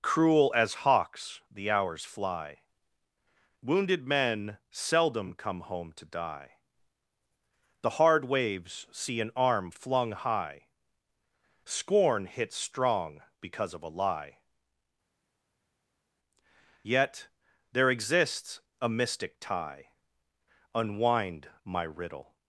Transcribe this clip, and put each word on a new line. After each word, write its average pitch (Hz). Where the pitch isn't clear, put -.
Cruel 160
as 113
hawks -
the 101
hours 95
fly; 85
Wounded 175
men 113
seldom 117
come 92
home 85
to -
die; 78
The 120
hard 156
waves 107
see 117
an 110
arm 120
flung 123
high; 92
Scorn 151
hits 110
strong 98
because 90
of 80
a 85
lie; 80
Yet 127
there 131
exists 127
a 120
mystic 113
tie. 76
Unwind 107
my 90
riddle. 80